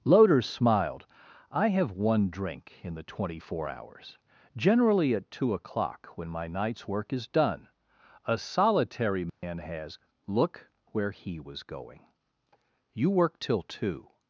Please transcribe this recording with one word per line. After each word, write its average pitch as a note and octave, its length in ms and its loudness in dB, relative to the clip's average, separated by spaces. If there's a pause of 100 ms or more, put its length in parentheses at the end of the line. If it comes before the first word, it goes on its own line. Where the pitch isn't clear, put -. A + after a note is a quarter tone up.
Loder F#3 380 8
smiled. G2 640 0 (460)
"I F#3 180 0
have F#3 220 0
one G#2 380 2
drink E2+ 520 -8
in E2+ 140 -8
the D#2 80 -10
twenty E2+ 360 -6
four D#2+ 300 -6
hours A#1+ 520 -14 (380)
generally F#3+ 580 4
at G2+ 160 -4
two B2 240 0
o'clock, - 640 -6
when E2 120 -8
my E2 200 -6
night's G2+ 400 -6
work G#2 240 -4
is B2 160 -6
done. A#2+ 400 0 (580)
A A2+ 120 0
solitary B2 840 0
man E2+ 360 -8
has D#2+ 380 -10 (280)
look A#2 440 -2 (220)
where G2+ 200 -2
he F2 280 -10
was C#2+ 240 -14
going." B1 420 -14 (880)
"You C3+ 160 0
work F3 300 2
till G#2 220 0
two?" D#2+ 460 -6 (220)